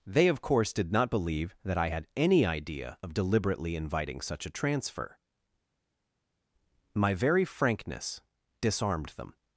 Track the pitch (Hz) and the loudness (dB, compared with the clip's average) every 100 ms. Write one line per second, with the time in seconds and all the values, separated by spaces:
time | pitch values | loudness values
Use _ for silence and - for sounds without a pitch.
0 | - 107 180 143 - 127 107 - 85 107 | 2 4 4 2 2 2 2 -2 0 2
1 | 123 110 85 78 85 - 95 90 82 80 | 2 0 0 -2 -4 -6 -4 0 0 -2
2 | - - 170 185 95 78 73 71 62 - | -6 0 4 6 4 0 -6 -8 -8 -10
3 | 90 78 95 107 98 92 82 82 78 80 | -6 -2 2 2 2 -2 -2 -4 -2 -2
4 | 71 62 - - - - 143 143 - - | -4 -8 -8 -8 -10 -4 -2 -2 -4 -10
5 | - - _ _ _ _ _ _ _ _ | -10 -12 _ _ _ _ _ _ _ _
6 | _ _ _ _ _ _ _ _ _ 104 | _ _ _ _ _ _ _ _ _ 0
7 | 101 92 127 180 185 - 131 107 - 67 | 2 2 2 2 0 0 0 0 -6 -8
8 | - - _ _ _ _ 113 - 104 82 | -10 -12 _ _ _ _ -2 0 0 0
9 | 73 - - _ _ | -4 -10 -14 _ _